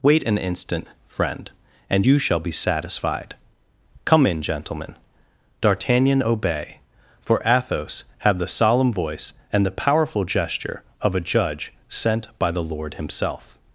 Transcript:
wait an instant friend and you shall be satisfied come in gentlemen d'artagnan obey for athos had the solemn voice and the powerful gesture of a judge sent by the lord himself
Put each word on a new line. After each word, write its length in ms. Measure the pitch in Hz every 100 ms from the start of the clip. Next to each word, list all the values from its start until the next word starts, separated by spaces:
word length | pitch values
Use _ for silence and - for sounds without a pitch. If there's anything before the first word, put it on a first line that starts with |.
wait 220 | 139 156
an 160 | 117 104
instant 500 | 92 87 - 82 - - _
friend 440 | - 80 - - _ _ _ _
and 180 | 98 110
you 140 | 143
shall 200 | - 85
be 120 | 85
satisfied 840 | - - 78 87 - 80 73 - - _ _ _ _ _ - -
come 200 | 160 117
in 160 | 82
gentlemen 540 | 76 76 - 78 - - _ _ _ _ _ _
d'artagnan 600 | 107 95 - 123 135 135
obey 600 | 117 113 95 78 76 - _ _ _ _
for 200 | - 113 117
athos 580 | 123 - 80 73 - - _
had 180 | - 92
the 100 | 85
solemn 440 | - 110 123 131
voice 420 | 98 78 80 - - _
and 140 | 104 95
the 60 |
powerful 520 | - - 156 151 104
gesture 600 | 92 101 82 - - - _ _
of 140 | 104 92
a 40 |
judge 520 | 85 117 85 76 - - _
sent 400 | - 113 113 113 _
by 140 | 87
the 120 | 85
lord 320 | 82 76 78 -
himself 640 | 76 - 90 69 - _ _